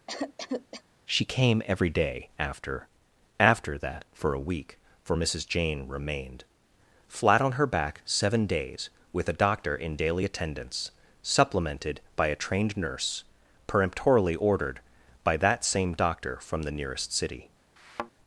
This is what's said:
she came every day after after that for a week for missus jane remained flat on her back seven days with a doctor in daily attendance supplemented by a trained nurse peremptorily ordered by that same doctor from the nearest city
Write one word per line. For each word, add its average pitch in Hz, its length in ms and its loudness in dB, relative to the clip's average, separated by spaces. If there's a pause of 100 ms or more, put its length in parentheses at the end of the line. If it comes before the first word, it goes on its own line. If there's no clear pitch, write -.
(1080)
she - 140 2
came 117 420 4
every 92 220 2
day 71 400 0 (100)
after 69 480 -6 (540)
after 101 380 4
that 73 340 -8
for 73 220 -2
a 67 60 -4
week 76 380 -6 (220)
for - 160 -2
missus 82 320 0
jane 78 400 -2
remained 69 600 -8 (600)
flat 113 360 4
on 135 100 2
her 123 160 0
back 76 380 -2
seven 107 420 2
days 69 420 -4 (220)
with 87 180 0
a 82 100 -4
doctor 101 360 2
in 76 220 -6
daily 82 300 0
attendance - 680 -6 (320)
supplemented 78 760 0 (140)
by 80 120 2
a 73 80 0
trained 101 420 0
nurse 76 460 -4 (420)
peremptorily 98 680 4
ordered 80 440 0 (440)
by 80 140 4
that 101 280 4
same 92 300 0
doctor 80 420 -2
from - 240 -6
the 73 100 -4
nearest 71 400 -6
city - 380 -4 (760)